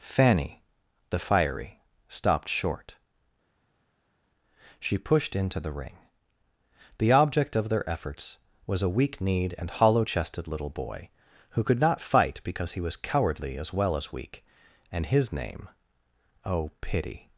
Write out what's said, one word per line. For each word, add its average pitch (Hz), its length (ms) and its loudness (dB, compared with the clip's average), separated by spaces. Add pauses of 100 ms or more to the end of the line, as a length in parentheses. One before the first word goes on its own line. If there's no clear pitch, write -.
Fanny, 104 600 2 (480)
the 92 80 -2
fiery, 71 600 0 (260)
stopped - 420 0
short. - 460 -4 (1800)
She - 200 -2
pushed - 400 2
into 92 220 0
the 76 120 -4
ring. 69 240 -10 (1000)
The 117 160 4
object 143 420 4
of 110 140 0
their 110 200 0
efforts - 480 -6 (300)
was 95 140 0
a 92 80 2
weak 123 320 0
kneed 92 360 0
and 85 120 -6
hollow 113 340 6
chested - 460 -2
little 73 240 -6
boy 58 380 -8 (420)
who 117 120 0
could 120 160 2
not 156 220 2
fight 90 420 0
because 90 300 -4
he 90 80 -6
was 85 160 -4
cowardly 80 640 -2
as 78 140 -6
well 92 240 2
as - 160 -6
weak, - 300 -12 (480)
and 82 160 -2
his 139 240 2
name - 380 -8 (760)
(oh, 85 280 -2 (100)
pity!) - 460 -4 (100)